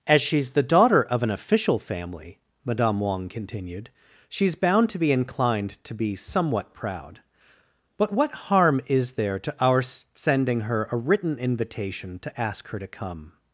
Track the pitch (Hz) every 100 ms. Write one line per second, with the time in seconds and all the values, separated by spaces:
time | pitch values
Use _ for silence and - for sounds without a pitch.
0 | - 151 - 156 127 147 131 165 240 175
1 | 117 123 113 101 - 214 - 117 - 90
2 | 87 85 80 - _ _ 123 113 117 101
3 | 101 95 92 117 98 104 90 90 113 _
4 | _ _ _ - 196 - 175 202 226 175
5 | 160 131 123 - 123 110 101 - - 110
6 | 110 98 - 196 165 113 - - 110 90
7 | 71 - _ _ _ _ _ _ _ _
8 | 208 202 285 - - 196 170 135 - 135
9 | 123 - 104 95 147 - 131 127 123 -
10 | - - - 135 127 120 107 113 107 120
11 | 123 202 170 127 127 117 113 - 98 -
12 | 95 90 - - 113 98 - 104 95 -
13 | 95 85 78 _ _